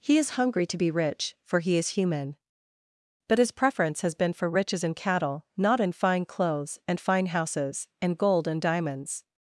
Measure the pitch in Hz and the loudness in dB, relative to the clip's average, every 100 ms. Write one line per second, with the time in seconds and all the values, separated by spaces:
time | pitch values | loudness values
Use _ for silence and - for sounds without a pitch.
0 | - 302 294 - 254 214 175 175 170 160 | 4 2 2 0 0 0 -2 0 0 2
1 | 156 - - - _ 175 170 170 165 - | 0 -2 -8 -10 _ -2 2 0 0 0
2 | 185 151 139 147 _ _ _ _ _ _ | 0 0 -4 -10 _ _ _ _ _ _
3 | _ _ - 226 240 - 262 - 160 151 | _ _ 0 2 2 2 0 2 -2 0
4 | 180 160 175 170 175 180 196 180 165 160 | -4 0 -2 0 0 0 0 -2 -4 -2
5 | 202 180 151 143 _ - 202 254 190 - | -2 0 -2 -6 _ -2 2 2 0 0
6 | 190 180 180 - 175 147 147 - - 180 | 0 0 -2 -2 0 0 -4 -8 -4 -2
7 | - 190 185 170 165 156 139 - - _ | 0 0 0 -2 -2 -2 -4 -6 -12 _
8 | 180 170 202 180 160 160 165 170 156 135 | -2 2 2 2 0 -2 0 0 -2 -6
9 | 139 - _ _ | -8 -12 _ _